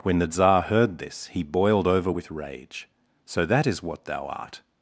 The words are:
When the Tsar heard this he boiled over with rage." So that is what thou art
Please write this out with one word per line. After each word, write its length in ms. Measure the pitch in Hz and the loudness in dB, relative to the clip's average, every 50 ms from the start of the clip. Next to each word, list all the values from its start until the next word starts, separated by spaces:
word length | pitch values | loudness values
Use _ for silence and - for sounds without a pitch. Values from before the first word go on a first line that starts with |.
| - | 0
When 160 | 98 90 87 | 2 2 2
the 80 | 87 | 2
Tsar 360 | 80 80 90 95 95 98 90 87 | 0 2 4 6 6 6 4 2
heard 340 | - 104 110 120 107 90 | 2 2 2 2 2 0
this 300 | - 73 73 - - - | -8 -12 -12 -12 -14 -16
he 160 | - - 95 82 | -8 -6 -6 -6
boiled 440 | 73 76 90 98 104 107 101 85 | -2 0 2 4 4 4 4 4
over 240 | 90 92 95 87 92 | 2 2 2 0 0
with 220 | 85 90 - - | -4 -4 -8 -10
rage." 580 | 78 78 73 71 67 64 65 _ - - - _ _ _ _ _ _ _ _ | -12 -12 -10 -12 -12 -14 -16 _ -16 -18 -18 _ _ _ _ _ _ _ _
So 200 | - - - 85 | -6 -2 -2 0
that 200 | 80 110 139 156 | 2 2 2 2
is 160 | 135 92 - | 0 -4 -4
what 220 | - 82 80 - _ | -6 -10 -10 -10 _
thou 220 | 73 71 71 69 | -8 -8 -8 -8
art 360 | 69 71 - - - - - _ _ _ _ | -8 -10 -12 -12 -14 -18 -20 _ _ _ _